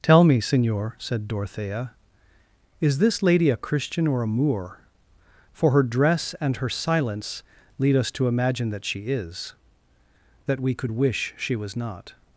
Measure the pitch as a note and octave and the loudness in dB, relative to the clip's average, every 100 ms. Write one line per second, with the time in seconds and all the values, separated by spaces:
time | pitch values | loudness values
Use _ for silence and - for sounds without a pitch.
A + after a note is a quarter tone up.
0 | - D#3+ E3+ B2+ - C3+ A#2 G#2 A2 - | 8 8 8 4 2 2 2 0 -4 -8
1 | - A#2 G#2+ G#2+ G2+ - G2+ G#2 B2 _ | -6 -6 -4 -4 -4 -6 -6 -6 -8 _
2 | _ _ _ _ _ _ _ _ D3+ C#3 | _ _ _ _ _ _ _ _ 0 2
3 | A3+ - F#3 F3 D#3+ A#2 - D3 - - | 2 2 2 4 4 0 -2 -4 -2 -2
4 | D#3+ B2+ A2 A2+ D3 G#2+ F2+ - _ _ | 0 0 0 0 0 -2 -6 -14 _ _
5 | _ _ _ _ _ - D#3 C#3+ C3 A#2+ | _ _ _ _ _ 0 4 4 4 2
6 | D3 E3+ - - C#3+ B2 B2+ - - E3 | 2 2 -4 -4 -4 -2 -4 -4 -2 0
7 | B2 G#2 - - _ _ _ - C3+ C3+ | -2 -6 -10 -14 _ _ _ -2 2 2
8 | A#2+ - B2+ A#2+ B2+ B2 A2+ G#2 - G2+ | 0 -2 0 2 0 -2 -4 -4 -8 -8
9 | G#2+ C3+ E2+ F2 - - _ _ _ _ | -4 -6 -6 -12 -14 -18 _ _ _ _
10 | _ _ _ _ - C3+ C3 B2 B2 A2 | _ _ _ _ -6 -2 -2 -2 -4 0
11 | C3+ G#2+ - - - A#2 G#2 G#2+ A#2 F2+ | 0 0 -8 -8 -6 -4 -4 -6 -8 -10
12 | - - _ | -16 -20 _